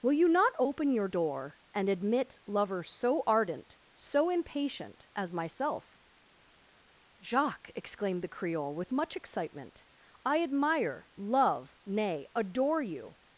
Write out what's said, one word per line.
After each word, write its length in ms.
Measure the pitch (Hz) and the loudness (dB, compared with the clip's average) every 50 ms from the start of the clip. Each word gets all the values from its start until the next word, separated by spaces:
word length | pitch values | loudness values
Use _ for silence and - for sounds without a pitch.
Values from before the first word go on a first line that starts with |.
Will 120 | - 254 294 | 4 4 4
you 140 | 294 349 | 6 6
not 260 | 339 330 359 403 508 480 | 6 6 6 6 4 4
open 340 | - 254 277 285 - 302 285 | 2 0 0 0 0 2 2
your 160 | 262 220 202 | 4 2 2
door, 540 | 190 185 180 165 151 139 135 131 147 - - - _ - | 0 2 0 0 0 0 -4 -6 -8 -12 -16 -20 _ -4
and 140 | 208 196 196 | -2 0 0
admit 500 | 196 180 190 208 226 254 254 - - - _ | 0 0 0 0 2 0 0 -2 -8 -16 _
lover 360 | - 202 202 208 185 190 180 | -2 0 0 0 0 -2 -6
so 400 | 165 - - - - 247 277 320 - | -6 -8 -8 -2 0 0 0 0 2
ardent, 500 | - 214 226 220 170 156 127 - - - - _ _ _ | 2 2 2 2 0 -4 -8 -10 -16 -20 -20 _ _ _
so 340 | - - - - 285 311 349 | -12 -8 0 2 2 2 4
impatient 800 | 359 349 320 - - 285 285 269 - - 151 101 - _ - _ _ | 2 0 -2 -2 -4 -2 -2 -2 -4 -6 -12 -12 -14 _ -20 _ _
as 180 | 208 196 175 | -6 -4 -2
myself?" 680 | 180 170 165 160 - - 262 302 - - - - - _ _ - - - _ _ _ _ - - - _ _ - _ _ _ _ _ _ _ _ _ _ | -2 -4 -4 -4 -4 -2 -2 -2 -2 -4 -8 -14 -20 _ _ -20 -20 -20 _ _ _ _ -20 -20 -20 _ _ -20 _ _ _ _ _ _ _ _ _ _
"Jacques," 500 | 196 - 226 262 302 262 - - - - - | -8 0 2 2 2 2 -2 -6 -16 -12 -12
exclaimed 480 | - - - - - 208 196 185 180 | -10 -8 -8 -6 -4 -2 -2 -2 -2
the 60 | 175 175 | -4 -6
creole, 460 | - - 190 170 165 160 143 143 147 | -6 -4 -4 -2 -2 -2 -2 -4 -4
with 160 | 160 180 - | -6 -4 -2
much 260 | 254 269 320 - - | 0 -2 -2 -2 -4
excitement, 680 | 359 - - - 208 165 151 - 147 127 95 - - - - - _ - - - - _ | -8 -8 -4 -4 -4 -4 -4 -8 -14 -14 -14 -16 -20 -20 -20 -20 _ -20 -20 -20 -6 _
"I 180 | 254 294 320 | 0 2 2
admire, 680 | 339 269 277 277 285 302 320 311 220 151 127 - - - _ | 2 0 0 0 2 2 2 2 0 -2 -2 -6 -14 -18 _
love, 600 | - 202 202 240 269 262 196 151 127 131 - - _ _ | -10 -4 0 4 4 4 4 2 0 -4 -12 -20 _ _
nay, 420 | 196 196 214 214 202 165 143 - - - | -4 -2 0 0 0 -2 -4 -6 -4 -2
adore 460 | 233 220 185 180 254 262 285 320 320 | -2 -2 0 0 0 2 2 2 0
you!" 360 | 277 202 156 127 110 - - _ _ _ _ | 0 -2 -6 -8 -10 -12 -18 _ _ _ _